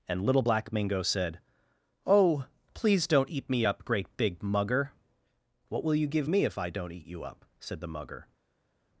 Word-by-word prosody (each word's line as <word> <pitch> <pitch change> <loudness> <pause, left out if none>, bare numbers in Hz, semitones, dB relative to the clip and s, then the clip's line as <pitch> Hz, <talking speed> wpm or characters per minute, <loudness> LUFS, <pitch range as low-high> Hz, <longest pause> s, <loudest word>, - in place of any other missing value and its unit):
And 90 +1 -3
Little 130 +5 +4
Black 115 -2 0
Mingo 100 -3 -1
said: 90 -2 -1 0.7
"Oh! 175 -9 +5 0.3
please 200 -7 +3
don't 140 -5 +4
eat 140 -4 -6
me 120 -3 +2
up, 100 -2 0
great 105 -5 -1
big 105 -8 -1
mugger!" 105 +8 0 0.8
"What - - -4
will 155 -1 +2
you 150 -1 +1
give 150 0 -1
me 195 +5 +3
if - - -3
I 85 - -3
don't 90 -2 -6
eat 85 -2 -14
you 85 0 -10
up?" - - -12
said - - -9
the 90 - -7
mugger. 75 -4 -10
110 Hz, 185 wpm, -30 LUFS, 90-145 Hz, 0.8 s, Oh